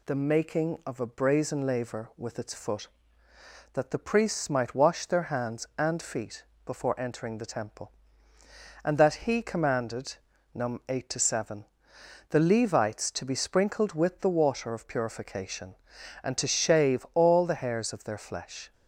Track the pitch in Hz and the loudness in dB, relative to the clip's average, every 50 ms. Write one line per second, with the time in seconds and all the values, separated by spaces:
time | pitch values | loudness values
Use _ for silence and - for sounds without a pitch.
0 | _ - 143 139 139 147 151 160 160 - - 165 160 165 165 - _ - 127 127 | _ -2 -2 0 2 2 2 2 2 0 -2 -2 -2 -2 -4 -6 _ -12 -6 -6
1 | 123 117 _ - 131 131 143 151 151 - 156 143 135 135 127 120 117 117 - 110 | -6 -8 _ 0 2 4 4 4 2 0 -2 -2 0 0 0 -2 -2 -4 -6 -10
2 | 113 - - - 135 117 - - - - - - - - 104 101 - - _ _ | -10 -10 -12 -10 -10 -8 -6 -8 -10 -8 -12 -8 -4 -4 -4 -4 -6 -16 _ _
3 | _ _ _ _ _ _ _ - - - - - - _ _ 135 123 _ - 139 | _ _ _ _ _ _ _ -20 -20 -20 -20 -20 -20 _ _ -6 -4 _ -6 -6
4 | _ - - 208 220 208 - - - - 151 131 120 - - 127 143 165 170 - | _ 2 2 2 2 2 -2 -6 -6 -2 0 0 0 0 4 6 6 6 4 0
5 | - - 180 175 165 - 151 127 120 113 117 110 - - _ - 151 160 165 170 | -4 -2 -2 -2 0 -2 -4 -4 -2 -4 -6 -10 -14 -12 _ -2 0 0 0 -4
6 | - - - 135 107 104 - - - _ _ _ _ - 127 - - 127 - - | -8 -6 -6 -6 -6 -6 -12 -18 -18 _ _ _ _ -10 -10 -4 -2 -2 -2 -2
7 | 127 123 120 - - 113 110 107 113 - - 120 107 107 _ - 101 - _ _ | -4 -6 -6 -8 -8 -8 -8 -8 -10 -8 -8 -8 -8 -8 _ -16 -18 -18 _ _
8 | _ _ _ _ _ _ _ _ - - - - - - - - - - 151 143 | _ _ _ _ _ _ _ _ -20 -20 -20 -20 -20 -20 -20 -6 -2 -2 6 6
9 | 156 151 - - - 233 233 233 220 - - 175 156 143 131 123 120 110 117 123 | 6 6 6 0 -2 -2 -2 -2 -2 -4 -2 0 2 2 2 0 -2 -4 -8 -8
10 | 135 - - _ _ _ _ _ _ _ _ 113 120 123 120 - _ - 131 127 | -8 -10 -14 _ _ _ _ _ _ _ _ -4 -4 -4 -4 -8 _ -4 -4 -4
11 | - _ - 117 - - 127 113 107 - 107 104 104 _ _ _ _ _ - - | -4 _ -4 -2 -2 0 0 -2 -4 -6 -10 -14 -14 _ _ _ _ _ -20 -20
12 | - - - - _ _ - 151 160 170 202 233 247 208 165 131 107 107 110 - | -20 -20 -20 -20 _ _ 4 4 6 6 6 4 4 4 4 4 4 2 0 -4
13 | - - _ - 139 127 135 - - - - 185 196 208 - - 214 196 165 151 | -6 -6 _ -6 -4 -4 -4 -4 -4 0 2 0 0 2 0 -2 -2 -2 0 0
14 | 165 185 - _ - 190 175 165 156 139 127 - - 117 117 110 - - - 123 | 0 0 0 _ -2 0 2 4 2 2 2 -2 -8 -8 -8 -8 -10 -6 -4 -4
15 | 113 110 - - 104 - - 101 95 - - - 90 95 95 _ _ _ - - | -4 -4 -6 -10 -12 -8 -8 -8 -8 -8 -10 -12 -12 -14 -16 _ _ _ -20 -20
16 | - - - - - 131 131 - - 135 - - - - 165 160 147 135 127 120 | -20 -18 -18 -8 -6 -4 -4 -2 -2 0 0 0 4 6 6 6 6 4 4 2
17 | - - _ 170 165 170 170 175 180 170 165 - 135 123 117 113 107 - - 110 | -2 -2 _ 4 6 6 6 6 4 2 -2 -2 -2 -2 -2 -2 -4 -6 -8 -8
18 | - - 107 104 - - - 87 - - - - - - _ _ _ | -8 -8 -8 -8 -8 -10 -10 -10 -10 -12 -16 -16 -16 -18 _ _ _